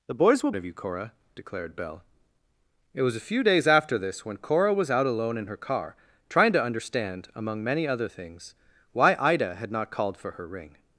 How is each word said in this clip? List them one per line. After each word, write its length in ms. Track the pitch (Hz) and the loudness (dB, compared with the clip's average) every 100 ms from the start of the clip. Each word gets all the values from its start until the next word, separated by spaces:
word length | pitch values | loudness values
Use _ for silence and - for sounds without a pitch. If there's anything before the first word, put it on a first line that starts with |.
| - | -10
"The 60 | |
boys 300 | 123 185 269 | 4 6 6
will 80 | 294 | 2
of 100 | 98 | -2
you, 80 | 87 | -6
Cora," 400 | - 98 90 110 _ _ | -8 -6 -6 -8 _ _
declared 400 | - - 95 85 | -20 -12 -10 -10
Belle. 280 | 80 82 78 _ _ _ _ _ _ _ _ _ | -10 -10 -12 _ _ _ _ _ _ _ _ _
It 100 | 139 | -2
was 140 | 127 113 | -2 -2
a 40 | |
few 220 | - 226 | -4 2
days 240 | 214 180 147 | 4 6 6
after 320 | 156 151 117 | 6 4 -2
this 260 | 95 - | -2 -6
when 120 | 110 101 | -10 -10
Cora 360 | - 156 202 | 0 2 4
was 180 | 196 151 | 0 0
out 160 | 127 135 | 2 2
alone 300 | 110 113 117 | 0 -2 -4
in 100 | 101 | -6
her 100 | 101 | -10
car, 400 | - 127 78 - _ _ _ | -4 -4 -4 -14 _ _ _
trying 240 | 165 226 | 4 4
to 100 | 180 | 4
understand, 680 | 120 113 - 127 101 92 - | 0 -4 -4 -4 -4 -8 -12
among 280 | 117 110 107 | -8 -6 -4
many 240 | 110 151 151 | -2 -2 -2
other 220 | 123 110 | -2 -4
things, 460 | - 87 85 - _ _ _ _ | -8 -16 -16 -20 _ _ _ _
why 240 | 117 156 185 | 4 4 6
Ida 360 | 143 170 98 90 | 2 2 0 -4
had 140 | 107 | -6
not 200 | 110 107 | -4 -4
called 260 | - 101 92 | -2 -4 -4
for 160 | 95 | -12
her 140 | - 85 | -12 -12
ring. 300 | 92 76 _ _ | -12 -14 _ _